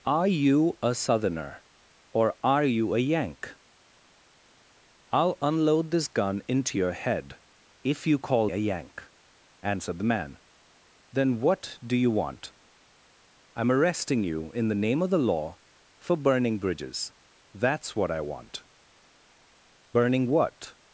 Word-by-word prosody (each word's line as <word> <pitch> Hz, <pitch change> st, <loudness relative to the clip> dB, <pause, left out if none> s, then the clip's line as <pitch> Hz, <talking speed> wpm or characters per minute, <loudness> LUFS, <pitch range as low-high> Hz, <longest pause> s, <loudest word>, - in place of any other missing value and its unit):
Are 165 Hz, +5 st, +2 dB
you 155 Hz, -2 st, +4 dB
a 120 Hz, +1 st, +1 dB
Southerner 105 Hz, -, -1 dB, 0.5 s
or 110 Hz, -1 st, +2 dB
are 140 Hz, +3 st, +4 dB
you 115 Hz, -5 st, +1 dB
a -, -, +2 dB
Yank?" 135 Hz, -, -2 dB, 1.6 s
"I'll 180 Hz, +2 st, +2 dB
unload 155 Hz, +1 st, +2 dB
this 170 Hz, -3 st, +1 dB
gun 100 Hz, -4 st, -1 dB
into 130 Hz, -4 st, 0 dB
your 90 Hz, -2 st, +1 dB
head 70 Hz, -5 st, -4 dB, 0.5 s
if 145 Hz, +4 st, -2 dB
you 150 Hz, -2 st, +5 dB
call 120 Hz, -6 st, +1 dB
a 100 Hz, -, -3 dB
Yank," 100 Hz, -6 st, -4 dB, 0.6 s
answered 95 Hz, -3 st, -3 dB
the 105 Hz, +6 st, -1 dB
man. 85 Hz, -, -2 dB, 0.8 s
"Then 130 Hz, -4 st, +2 dB
what 185 Hz, +9 st, 0 dB
do 125 Hz, +1 st, -2 dB
you 125 Hz, 0 st, +4 dB
want?" 105 Hz, -2 st, -3 dB, 1.0 s
"I'm 115 Hz, +2 st, +2 dB
arresting 140 Hz, -3 st, +2 dB
you 80 Hz, -3 st, -5 dB
in 115 Hz, -1 st, -1 dB
the 105 Hz, -1 st, 0 dB
name 120 Hz, +10 st, +1 dB
of 185 Hz, -, +1 dB
the 185 Hz, -7 st, +2 dB
law 80 Hz, -9 st, -1 dB, 0.4 s
for 175 Hz, -1 st, 0 dB
burning 130 Hz, -6 st, +2 dB
bridges. 85 Hz, -10 st, -4 dB, 0.4 s
That's -, -, -1 dB
what 90 Hz, -, 0 dB
I 80 Hz, -1 st, -2 dB
want." 75 Hz, -2 st, -9 dB, 1.3 s
"Burning 125 Hz, +1 st, +3 dB
what?" 160 Hz, +5 st, 0 dB
120 Hz, 135 wpm, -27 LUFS, 100-145 Hz, 1.6 s, you